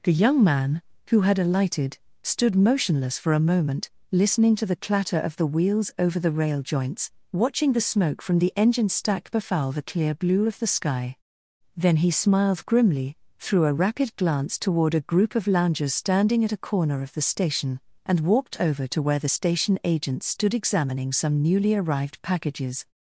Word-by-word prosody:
The 175 +1 +3
young 265 +1 +5
man 145 -2 +2 0.3
who 225 -3 +5
had 195 +1 +3
alighted 175 -6 0 0.2
stood 235 -5 +1
motionless 190 - +2
for 160 - 0
a 155 +1 +2
moment, 160 -6 -1 0.2
listening 220 +4 +4
to 220 0 -3
the 185 -2 -1
clatter 195 -5 -1
of 160 -1 -4
the 165 -2 0
wheels 190 +8 0
over 180 0 0
the 170 -1 +1
rail 155 -2 -1
joints, 135 -1 -4 0.2
watching 255 +8 +1
the 235 - 0
smoke 195 -8 0
from 175 -2 +1
the 180 +1 +1
engine 225 +1 +3
stack 190 0 -2
befoul 180 -12 -2
the 150 0 -5
clear 155 -1 -2
blue 185 +6 +1
of 220 - -3
the 225 - -1
sky. 130 -6 -2 0.6
Then 170 -1 +3
he 175 +2 +2
smiled 195 -1 +2
grimly, 160 - +1 0.2
threw 180 -6 +2
a 145 - +2
rapid 220 - -1
glance 155 -5 -1
toward 165 -4 0
a 155 -3 -2
group 195 +7 +2
of 210 -3 -1
loungers 165 -7 +1
standing 210 +4 +2
at 215 - -2
a 200 - -6
corner 155 -9 -1
of 135 - -10
the 155 - -6
station, 145 -5 -1 0.3
and 180 -3 +1
walked 220 - 0
over 145 -5 -1
to 155 +4 -2
where 145 0 +1
the 145 0 -4
station 175 +5 +1
agent 150 -6 -2
stood 210 +1 -1
examining 140 - -1
some 150 +2 +1
newly 195 +7 +2
arrived 150 -8 -2
packages. 145 -7 -4
175 Hz, 180 wpm, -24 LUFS, 150-200 Hz, 0.6 s, young